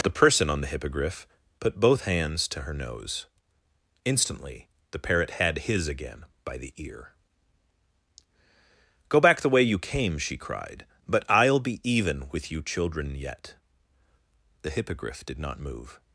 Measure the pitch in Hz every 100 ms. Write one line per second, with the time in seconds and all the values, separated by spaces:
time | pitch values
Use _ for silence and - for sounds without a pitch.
0 | - - 151 - 76 73 71 73 71 71
1 | 73 - - _ _ _ - 92 117 135
2 | - 87 78 80 - 78 71 71 62 57
3 | 50 - - _ _ _ _ _ _ _
4 | 123 131 - 65 69 62 - _ _ -
5 | - 85 85 - 85 78 - 104 78 67
6 | 65 55 - _ - 62 67 - 71 55
7 | - _ _ _ _ _ _ _ _ _
8 | _ - _ _ _ _ _ _ _ _
9 | _ 151 139 131 139 131 123 98 - 143
10 | 107 73 - - - 52 50 - - _
11 | - 110 - 104 127 139 127 113 123 120
12 | 92 69 67 85 - 78 76 - 85 78
13 | 71 69 65 62 - - _ _ _ _
14 | _ _ _ _ _ _ - 71 - -
15 | 57 - - 69 73 62 69 58 60 -
16 | _